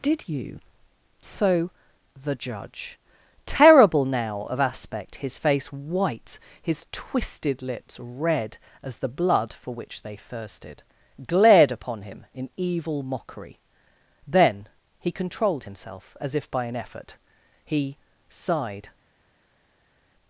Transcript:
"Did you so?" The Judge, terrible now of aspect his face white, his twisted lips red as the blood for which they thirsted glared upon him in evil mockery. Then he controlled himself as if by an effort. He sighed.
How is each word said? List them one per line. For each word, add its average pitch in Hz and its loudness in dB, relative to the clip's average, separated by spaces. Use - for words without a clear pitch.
"Did 302 -2
you - -6
so?" 180 2
The 139 -6
Judge, - -10
terrible 262 8
now 117 -2
of 127 -4
aspect - -2
his 135 -4
face 143 0
white, 165 -4
his - -4
twisted - -4
lips - -10
red 127 -4
as - -10
the 135 -4
blood 139 0
for - -10
which - -12
they 107 -10
thirsted - -10
glared 185 8
upon 113 -6
him 95 -14
in 131 -8
evil 165 -4
mockery. 123 -10
Then 139 2
he 175 -4
controlled 180 -4
himself - -10
as 135 -4
if 143 -4
by 123 -4
an 120 -6
effort. - -12
He 143 -4
sighed. 117 -4